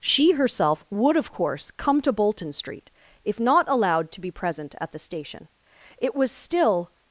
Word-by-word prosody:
She 305 +6 +6
herself 250 - +1
would 245 +10 +2
of 315 - 0
course - - -3
come 285 +1 +1
to 270 - +2
Bolton 210 - -1
Street, 150 +1 -9 0.3
if 210 +2 -4
not 270 +8 +4
allowed 170 - +2
to 190 - -11
be 185 -1 -7
present 155 -6 -5
at 165 - -6
the 155 - -12
station. 155 -1 -7 0.5
It - - -2
was 265 -3 +2
still 205 - +1
210 Hz, 175 wpm, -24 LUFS, -, 0.5 s, She